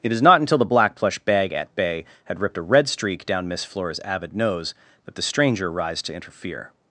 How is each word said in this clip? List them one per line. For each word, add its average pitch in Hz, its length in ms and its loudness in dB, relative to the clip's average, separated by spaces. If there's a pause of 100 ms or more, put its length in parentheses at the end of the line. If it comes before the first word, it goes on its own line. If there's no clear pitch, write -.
It 117 80 0
is 113 100 0
not 170 180 8
until 151 180 2
the 120 80 4
Black 107 300 2
Plush - 240 -2
Bag 98 340 0
at 73 220 -6
bay 85 300 -2 (200)
had 87 140 -6
ripped 95 180 -4
a 90 40 -4
red 135 280 4
streak 95 360 -6
down 92 220 -2
Miss 87 160 -6
Flora's 87 360 -8
avid 87 360 -6
nose 98 380 -2 (320)
that - 100 -18
the - 60 -8
Stranger 107 500 0
rise 82 320 -4
to - 100 -10
interfere. 82 580 -12 (200)